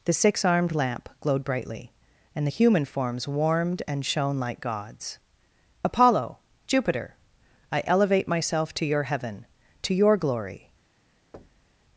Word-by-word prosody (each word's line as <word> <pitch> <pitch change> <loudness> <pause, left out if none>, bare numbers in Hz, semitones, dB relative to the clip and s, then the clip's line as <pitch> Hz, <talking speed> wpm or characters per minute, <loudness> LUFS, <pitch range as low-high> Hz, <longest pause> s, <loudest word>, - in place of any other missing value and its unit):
The 170 - +2
six 210 +3 +3
armed 175 -2 +3
lamp 130 -5 -3
glowed 135 -2 -1
brightly, 130 -3 -6 0.4
and 150 -1 -2
the 145 - -2
human 225 -10 +5
forms 125 -2 -4
warmed 160 +5 0
and 140 -2 -5
shone 140 -2 -1
like 120 -2 -5
gods. 110 -3 -7 0.6
"Apollo! 250 0 +4 0.3
Jupiter! 265 -1 -1 0.6
I - - 0
elevate 195 0 +3
myself 160 -1 -1
to 165 - -1
your 145 -1 +1
heaven, 125 -7 -6 0.4
to - - -1
your 210 +3 +5
glory! 120 - -5
150 Hz, 130 wpm, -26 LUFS, 130-180 Hz, 0.6 s, human